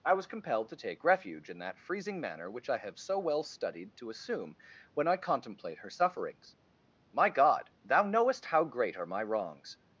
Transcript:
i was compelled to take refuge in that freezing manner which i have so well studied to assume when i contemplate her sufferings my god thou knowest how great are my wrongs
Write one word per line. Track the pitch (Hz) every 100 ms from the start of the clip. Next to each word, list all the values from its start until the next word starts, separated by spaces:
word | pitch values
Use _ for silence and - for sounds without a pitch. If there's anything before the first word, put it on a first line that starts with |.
i | 156
was | 190 185
compelled | 226 175 110 110
to |
take | - 107 82
refuge | 165 185 98 78 78
in | 87
that | 90 -
freezing | - 196 196 101
manner | 101 80 90
which | 117 -
i | 117
have | 104 92
so | - 196
well | 170 147
studied | 156 - 95 82 98 -
to | 117
assume | 113 - 196 82 - - - -
when | - 160
i | 185
contemplate | 185 139 113 104 - 120
her | 101
sufferings | - 180 180 82 - - _ _ _ _ _ _
my | - 196
god | - 147 113 - _
thou | 101 151
knowest | 208 220 240 247
how | - 160
great | 160 120 107 92
are |
my | 85 95
wrongs | 110 107 90 73 - - _ _